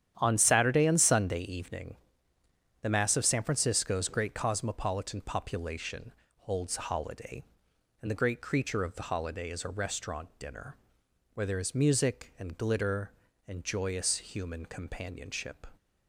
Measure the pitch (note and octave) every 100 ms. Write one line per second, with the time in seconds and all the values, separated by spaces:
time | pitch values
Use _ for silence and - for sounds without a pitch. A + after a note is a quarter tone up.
0 | _ - A#2 G#2+ - A#2 A#2+ C#3+ D#3 E3
1 | - A#2 F#2+ F2 F#2 F2+ F2 F#2 F2+ -
2 | _ _ _ _ _ _ _ _ A2 G#2+
3 | G#2 C#3 - A#2+ A2 D3 B2+ G#2+ - F#2+
4 | F#2 - G#2+ - A#2 G#2 A2 - G#2 F#2+
5 | - G2+ - G2 - F#2+ E2 E2 - -
6 | - _ _ _ - F#2+ F2+ - - E2+
7 | D2+ - - - - _ _ _ _ _
8 | G#2+ G#2+ B2 A#2+ - C#3+ - A2 F2 -
9 | - F2 D#2+ E2 F2 E2+ F#2 F#2+ G2 -
10 | - D#2 E2 _ C#2+ - - - _ _
11 | _ _ _ - G2 F#2 F2+ B2+ D3 C3+
12 | C3+ - - - F#2 E2+ A2+ A2 G2+ G2
13 | G2 _ _ _ - F#2 - G#2 F#2+ F2+
14 | - - - G#2+ F2 E2 E2 - E2+ -
15 | F2+ - C2+ - - - - - _ _